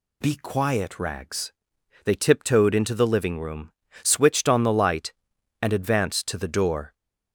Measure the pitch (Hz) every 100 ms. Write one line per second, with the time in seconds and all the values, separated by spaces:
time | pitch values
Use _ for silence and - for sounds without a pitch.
0 | _ _ 143 147 - 135 139 120 90 -
1 | 85 71 69 - - _ _ _ _ _
2 | - 98 - 147 - 120 104 107 110 110
3 | 117 110 92 82 80 78 78 _ _ -
4 | - - 147 - - 123 117 107 98 80
5 | - _ _ _ _ _ 110 104 92 110
6 | 92 - - 90 90 98 92 78 76 _
7 | _ _ _